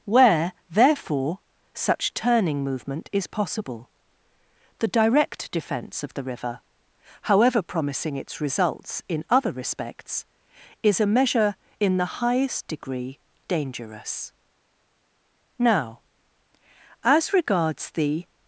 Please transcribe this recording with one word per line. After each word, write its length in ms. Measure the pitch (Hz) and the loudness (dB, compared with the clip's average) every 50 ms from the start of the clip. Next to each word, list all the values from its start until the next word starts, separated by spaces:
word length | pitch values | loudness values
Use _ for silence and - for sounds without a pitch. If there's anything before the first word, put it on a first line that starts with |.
| _ | _
Where, 480 | 202 208 254 262 220 180 151 160 185 - _ _ _ | 2 6 6 6 6 6 2 0 -2 -6 _ _ _
therefore, 680 | 160 196 240 294 302 - - - 151 135 131 143 180 - _ _ _ _ _ _ _ | 4 4 6 6 4 2 -2 -2 -2 0 0 -2 -4 -6 _ _ _ _ _ _ _
such 400 | - - - - - - - _ | -4 0 0 0 0 -2 -6 _
turning 500 | - - 247 240 233 196 160 147 143 139 | -2 0 2 2 2 2 2 0 0 -2
movement 460 | 139 135 123 - - 135 147 - - - | -2 -4 -4 -4 -6 -8 -8 -8 -4 -4
is 140 | 202 185 | -4 -4
possible, 640 | - - - 202 - - 220 - - 123 113 127 _ _ _ _ _ _ _ _ _ _ _ _ _ _ _ _ _ _ _ | -4 -4 -4 -4 -4 -4 -8 -6 -8 -10 -10 -12 _ _ _ _ _ _ _ _ _ _ _ _ _ _ _ _ _ _ _
the 80 | - | -4
direct 640 | - - 233 220 226 233 254 - - - - - - | 0 2 2 4 4 4 2 2 0 -4 -14 -12 -6
defence 520 | - 170 - - 151 123 120 - - - - | -6 -6 -4 -2 -4 -4 -4 -6 -8 -8 -8
of 120 | - - | -6 -6
the 80 | 143 127 | -6 -6
river, 380 | 131 123 - - 120 120 - _ _ _ _ _ _ _ _ _ - - - - | -6 -6 -6 -6 -6 -6 -8 _ _ _ _ _ _ _ _ _ -20 -20 -10 0
however 380 | - 208 196 233 247 226 226 | 2 4 6 6 4 4 2
promising 540 | 175 - - 175 143 143 135 - - 160 139 | -2 0 -2 -2 -2 -2 -4 -4 -4 -4 -4
its 260 | 139 - - - - | -4 -6 -8 -6 -4
results 600 | 151 139 - - 185 151 - - - - - - _ | -4 -2 0 2 0 0 0 -4 -12 -12 -12 -12 _
in 160 | - 175 151 - _ | -4 -4 -4 0 _
other 220 | 240 269 - 196 | 2 2 2 0
respects, 760 | 123 127 - - - - 120 117 - - - - - - - _ _ _ _ _ _ - - - - _ | -6 -4 -6 -6 -6 -6 -8 -8 -8 -14 -14 -10 -10 -10 -10 _ _ _ _ _ _ -20 -20 -20 -16 _
is 180 | - 214 202 - | 0 0 2 4
a 60 | 214 | 2
measure 500 | 202 208 247 269 247 - 240 214 208 202 _ _ _ _ _ | 2 4 2 2 2 2 2 2 2 0 _ _ _ _ _
in 160 | 208 190 185 | 0 0 2
the 240 | 185 180 175 - - | 0 0 -2 -4 -4
highest 480 | 240 240 247 254 269 262 - - - - | -2 0 0 0 -2 -2 -4 -10 -8 -8
degree 500 | 156 - - 135 131 127 123 127 135 _ _ _ _ _ _ - | -10 -8 -6 -6 -6 -6 -6 -8 -10 _ _ _ _ _ _ -4
dangerous. 800 | 185 160 147 135 123 - 120 107 110 107 - - - - - - _ _ _ _ _ _ _ _ _ _ _ _ _ _ _ _ _ _ _ _ _ _ _ _ _ - | -2 -2 -2 -4 -6 -10 -12 -12 -12 -14 -12 -10 -10 -10 -12 -16 _ _ _ _ _ _ _ _ _ _ _ _ _ _ _ _ _ _ _ _ _ _ _ _ _ 0
Now, 420 | 240 240 214 160 123 113 113 _ _ _ _ _ _ _ _ _ _ _ _ _ _ _ _ _ - - - _ - | 2 2 2 2 0 -4 -10 _ _ _ _ _ _ _ _ _ _ _ _ _ _ _ _ _ -20 -20 -20 _ 2
as 300 | 233 277 330 - - - | 2 2 4 2 2 0
regards 580 | 370 - - 202 175 165 160 151 - - - | 0 2 2 2 2 2 0 0 -4 -10 -8
the 380 | - - 151 147 151 165 180 _ _ _ _ | -2 0 0 0 0 -2 -4 _ _ _ _